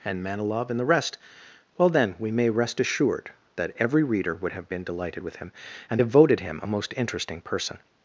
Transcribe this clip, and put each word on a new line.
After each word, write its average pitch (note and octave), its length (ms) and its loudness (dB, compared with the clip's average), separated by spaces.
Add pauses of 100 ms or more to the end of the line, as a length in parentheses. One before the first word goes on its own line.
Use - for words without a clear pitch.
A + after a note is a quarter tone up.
and F#2 200 -4
Manilov G#2+ 460 -4
and A#2+ 100 -2
the B2 60 -2
rest; D3+ 320 2 (600)
well, F3+ 120 6
then B2 300 2
we A2 120 -4
may A#2 180 2
rest A#2 300 0
assured - 520 0 (240)
that E2+ 220 -4
every C3+ 260 2
reader G2 320 0
would F2 180 -6
have F2 160 -12
been F#2 140 -6
delighted F2 400 -6
with E2 160 -10
him, F2 140 -12 (380)
and A#2 120 2
have A#2+ 100 4
voted C3+ 320 8
him D#2+ 200 -8
a E2+ 60 -6
most G#2 320 -4
interesting F2 440 -6
person. - 360 -6 (280)